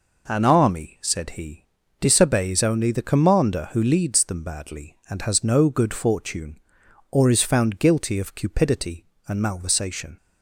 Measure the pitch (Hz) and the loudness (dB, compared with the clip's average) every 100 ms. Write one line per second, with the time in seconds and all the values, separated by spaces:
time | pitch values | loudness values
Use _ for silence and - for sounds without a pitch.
0 | _ _ - 107 117 165 131 85 78 _ | _ _ -6 0 4 6 4 0 -10 _
1 | - - 82 - 78 - _ _ _ _ | -6 -6 -6 -10 -12 -14 _ _ _ _
2 | 143 - 170 117 92 92 113 113 117 117 | 0 4 4 2 0 -2 0 0 0 -2
3 | - 143 165 196 120 87 76 117 117 170 | 0 2 4 4 2 -2 -4 -2 2 0
4 | 165 - - 90 80 76 71 76 73 _ | 0 -2 -2 -6 -8 -12 -14 -16 -16 _
5 | - 95 - 101 110 127 156 127 110 - | -12 -8 -4 -2 0 2 2 2 -2 0
6 | 117 98 - 85 76 71 _ _ _ _ | 0 0 -4 -12 -12 -16 _ _ _ _
7 | _ 139 131 120 - 127 113 101 160 160 | _ 2 4 4 2 2 0 2 2 2
8 | - 101 98 - 107 - 151 127 90 85 | -2 -6 -6 -6 -4 0 0 0 -4 -12
9 | _ _ - 101 107 92 92 - 98 - | _ _ -6 -2 -2 -4 -4 -2 -2 -8
10 | 82 82 _ _ | -14 -18 _ _